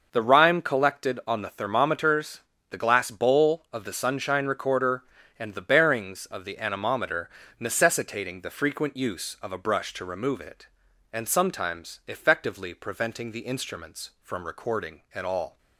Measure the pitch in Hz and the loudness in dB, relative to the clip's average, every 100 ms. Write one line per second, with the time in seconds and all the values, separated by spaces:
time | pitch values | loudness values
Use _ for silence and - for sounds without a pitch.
0 | _ 123 113 139 165 175 - 135 143 - | _ 0 6 8 8 4 0 2 2 2
1 | 135 123 - 113 92 - 104 110 147 156 | -4 -4 -2 -4 -4 -6 0 2 2 2
2 | 156 151 151 - _ _ _ 95 113 123 | 2 0 -4 -18 _ _ _ -2 4 4
3 | - 117 120 139 156 160 _ 117 98 - | 2 0 4 6 4 2 _ -12 -10 -4
4 | 127 135 135 139 139 135 135 131 131 127 | -2 -2 0 0 0 -2 0 2 2 -2
5 | _ _ _ _ 110 98 92 143 160 123 | _ _ _ _ -10 -10 4 4 6 2
6 | 98 95 - 104 92 - 107 98 104 131 | -4 -14 -12 -10 -10 -6 -4 -2 -2 -2
7 | 90 85 85 - - _ 117 - 170 - | -2 -6 -8 -20 -20 _ -6 2 4 2
8 | 120 104 92 90 90 - 143 - 147 131 | -4 -8 -8 -10 -14 -2 -2 -2 -6 -2
9 | 127 80 - - 104 92 107 98 - - | -4 -4 -10 -10 -10 -6 0 0 -2 -10
10 | 92 90 131 127 76 - - _ _ _ | -10 -6 -4 -4 -10 -18 -20 _ _ _
11 | _ 113 113 180 185 - 90 85 82 - | _ -8 -2 0 0 -2 -6 -6 -12 -18
12 | - 107 - 160 120 98 92 85 - 95 | -16 0 2 2 0 -6 -10 -10 -10 -4
13 | 113 113 117 113 120 131 - 110 80 - | -4 -4 -10 -8 -6 -6 -6 -10 -14 -14
14 | - _ - 90 82 - 120 110 82 82 | -16 _ -10 -8 -8 -8 -4 -4 -4 -14
15 | _ 101 92 92 80 _ _ | _ -8 -4 -4 -4 _ _